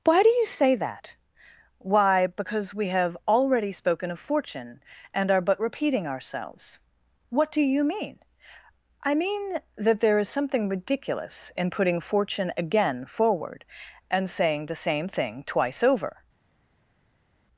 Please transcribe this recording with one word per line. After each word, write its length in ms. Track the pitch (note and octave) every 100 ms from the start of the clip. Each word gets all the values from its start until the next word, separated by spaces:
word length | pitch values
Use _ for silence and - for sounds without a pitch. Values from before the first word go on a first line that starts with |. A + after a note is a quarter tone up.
Why 200 | - E4+
do 60 | A4
you 180 | B4 A4
say 260 | - C4+ B3
that? 380 | C#3 G2+ - - _ _ - - _ _
Why, 480 | F#3+ G#3 G3 F#3
because 480 | F#3 - G3 G#3+ G3
we 140 | G3+ G3+
have 280 | F#3 F3+ F3 -
already 440 | A3+ C4+ B3 G#3
spoken 380 | F#3 F3+ E3+ F3+
of 100 | F3
fortune, 600 | - D4 - C#3 A#2+ A#2+ - - -
and 160 | - F#3+
are 120 | F#3+
but 180 | F3+ F#3+
repeating 480 | A3+ - D4+ B3+ D#3
ourselves. 720 | C3 - C3 F#2 - - - _ _ _ _ _
What 220 | B3 D4+
do 100 | D4+
you 220 | C#4 C#4
mean? 340 | D4 G4+ F#3+ - _ _ - - - _ _ _
I 100 | C#4
mean 480 | D4 F#4 G#4 G4+ F#4 _
that 240 | - G#3+ A3
there 180 | A3 G#3
is 100 | G3+
something 420 | C#4 C#4+ B3+ G3+
ridiculous 840 | F#3+ - C4+ - A2+ E2 - -
in 140 | - F3+
putting 320 | - F3+ F3
fortune 500 | - G3+ G3+ - F3+ -
again 480 | E3 G#3+ F3+ B2+
forward, 580 | C3 - A3+ F3+ - - - - - - _
and 180 | F#3+ F#3
saying 380 | - E3+ D3+
the 160 | D3+ D#3+
same 260 | F3+ D3+ F#3
thing 360 | - B2 A#2
twice 400 | - E3 B2+ -
over. 400 | B3 B3 C#3 - _ _ _ _ _ _ _ _ _ _ _ _ _